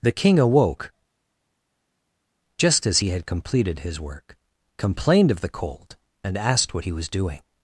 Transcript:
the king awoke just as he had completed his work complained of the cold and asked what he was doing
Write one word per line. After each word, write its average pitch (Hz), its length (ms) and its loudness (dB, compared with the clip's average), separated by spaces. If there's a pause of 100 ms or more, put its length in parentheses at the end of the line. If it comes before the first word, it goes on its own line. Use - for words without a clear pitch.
the 120 80 2
king 190 280 4
awoke 120 520 2 (1700)
just 165 300 0
as 92 120 0
he 101 120 0
had 90 160 -4
completed 90 540 -2
his 82 200 -8
work 73 380 -14 (400)
complained 156 540 4
of 92 100 -2
the - 80 -6
cold - 480 -10 (260)
and 92 140 -4
asked 117 380 0
what 87 100 -4
he 92 100 -4
was 82 160 -6
doing 90 340 -4 (220)